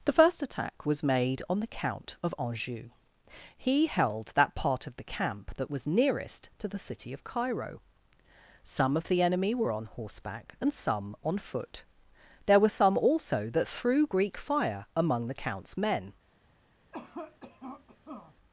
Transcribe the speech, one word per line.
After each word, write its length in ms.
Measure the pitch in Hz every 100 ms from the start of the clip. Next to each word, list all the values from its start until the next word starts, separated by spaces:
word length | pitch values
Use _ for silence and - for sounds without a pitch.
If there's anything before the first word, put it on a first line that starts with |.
The 80 | -
first 280 | 311 320 -
attack 440 | 277 - - _
was 180 | 147 147
made 400 | 139 131 127 131 -
on 120 | 190
the 80 | 226
Count 480 | - 135 101 - -
of 100 | 170 -
Anjou. 460 | 123 113 - 113 120 _ _ _ _ - -
He 300 | - - 277
held 460 | 311 196 123 110 113
that 220 | - 143
part 320 | - 151 131 -
of 80 |
the 80 | -
camp 480 | - - 170 104 - -
that 120 | 131
was 160 | 143
nearest 640 | - 185 277 139 - - - _
to 100 | 196
the 120 | 196
city 340 | - - 120
of 100 | 135
Cairo. 580 | - 240 254 190 107 - _ _ _ _ _ - - -
Some 340 | - - 135 151
of 100 | -
the 140 | 180
enemy 320 | 175 180 190
were 180 | 247 139
on 140 | 110
horseback 720 | 110 - 107 - - 107 - -
and 140 | 269
some 420 | - - 107 101 104
on 140 | 156 196
foot; 460 | - 123 - - - _ - _ - - -
there 120 | 202
were 100 | 208
some 280 | - 196 196
also 540 | 214 320 - 113 107
that 160 | 139 -
threw 400 | - 240 269 302
Greek 300 | 185 196 -
fire 500 | - 294 165 101 -
among 320 | 165 165 120 120
the 80 |
count's 420 | 131 123 98 - -
men. 360 | 214 151 95 - _ _ _ _ _ _ _ - - 320 - _ 240 _ 247 277 _ - 294 233 160 _ _